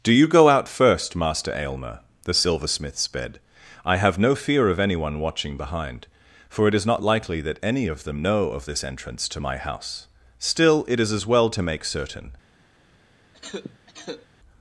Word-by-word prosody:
"Do 115 - +3
you 140 +7 +8
go 160 -2 +8
out 140 -2 +4
first, - - +2
Master 80 -2 -2
Aylmer," 65 -4 -8 0.2
the - - -4
silversmith - - 0
sped. - - -4 0.5
"I 90 +1 +2
have 95 -1 +2
no 120 +7 +4
fear 145 0 +1
of - - 0
anyone 80 -7 -1
watching 75 -2 -5
behind, 75 -7 -9 0.4
for 105 -1 +1
it 105 - +2
is 105 0 0
not 115 -3 +1
likely 110 -6 0
that 75 0 -7
any 120 +5 -1
of 80 -7 -6
them 75 -1 -8
know 105 +6 0
of - - -9
this 75 -1 -4
entrance 65 -3 -7
to - - -9
my - - -5
house; - - -9 0.3
still, 155 - +3
it 120 -1 0
is 110 -1 0
as 105 -2 -3
well 115 -1 +4
to 110 -4 -4
make 80 -3 -4
certain. 65 - -7
95 Hz, 175 wpm, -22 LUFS, 75-115 Hz, 0.5 s, you